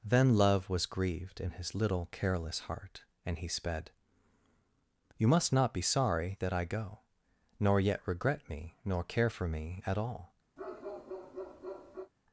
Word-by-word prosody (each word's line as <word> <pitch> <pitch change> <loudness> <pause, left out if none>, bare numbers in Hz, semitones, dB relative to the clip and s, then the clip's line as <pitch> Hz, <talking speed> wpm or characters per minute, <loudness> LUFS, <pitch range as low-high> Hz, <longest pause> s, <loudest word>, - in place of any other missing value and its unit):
Then 125 +2 +6
Love 100 -2 +5
was 90 -2 +1
grieved 95 0 -3
in 90 -1 -4
his 90 -1 -7
little 95 -4 0
careless 90 -4 -2
heart, - - -10 0.2
and 85 -1 -3
he 85 +1 -7
sped: 85 -1 -4 1.3
'You 110 - +3
must 165 +2 +6
not 130 -3 +4
be 90 - -3
sorry 95 -6 +2
that 95 0 -2
I 90 -1 0
go, 105 +3 -6 0.6
nor 100 -1 +4
yet 100 +1 +2
regret 130 - -1
me, 80 +1 -11
nor 90 -3 -1
care 115 +3 +2
for 90 -5 -5
me 80 +4 -6
at 95 +2 -1
all. 105 -5 -6
95 Hz, 145 wpm, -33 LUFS, 85-105 Hz, 1.3 s, Then